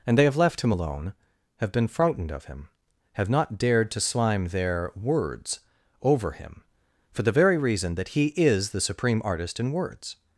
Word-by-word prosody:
And 120 -1 +3
they 140 - +9
have 145 0 +3
left 170 0 +3
him 120 - +2
alone; 85 -2 -3 0.4
have 110 -3 -4
been 115 0 +1
frightened 145 - 0
of 70 -2 -10
him; 70 +4 -15 0.5
have 100 -1 -2
not 130 -5 0
dared 115 -1 +3
to 110 -2 -5
slime 105 -6 +1
their 90 -1 -2
"words" 140 +10 -3 0.4
over 135 -3 +2
him, - - -16 0.5
for - - -4
the - - +2
very 175 +4 +6
reason 100 - -1
that 95 - -5
he 145 -1 +2
is 105 - +3
the 100 -4 -5
supreme 110 +4 0
artist 85 -4 -4
in 125 +4 -2
words! 180 0 -6
110 Hz, 185 wpm, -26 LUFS, 95-140 Hz, 0.5 s, they